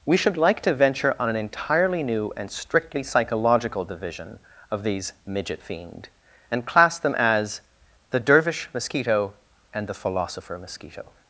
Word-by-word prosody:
We - - +4
should 200 0 +2
like 170 +6 +3
to - - +2
venture 135 0 +3
on 125 -2 0
an 115 - -2
entirely 160 - 0
new 110 -6 -3
and 100 -1 -9
strictly 165 -4 -1
psychological 115 -2 +1
division - - -11 0.3
of 105 -1 -4
these 95 -3 -3
midget 100 0 -6
fiend, 85 0 -13 0.4
and 120 0 -2
class 170 0 +6
them 145 -4 -1
as 105 -2 +2 0.5
"the 130 - +1
Dervish 155 +6 +4
mosquito" 115 -5 -1 0.4
and - - -6
"the - - -6
philosopher 90 -2 -5
mosquito." - - -14
120 Hz, 150 wpm, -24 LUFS, 105-155 Hz, 0.5 s, class